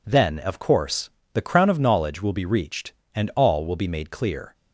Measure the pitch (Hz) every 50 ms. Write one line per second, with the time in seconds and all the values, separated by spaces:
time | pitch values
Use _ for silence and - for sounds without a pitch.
0 | _ 104 117 139 110 80 78 76 - 95 95 - - - 147 90 73 71 - -
1 | - - _ _ _ _ _ 113 - - - 175 185 202 185 151 139 123 110 87
2 | 78 76 76 90 98 104 92 98 90 87 113 107 82 - - - - - _ _
3 | _ _ _ 107 104 107 - 135 139 110 78 76 78 82 90 82 101 87 85 78
4 | 78 - - - 127 104 76 65 - - _ _ _ _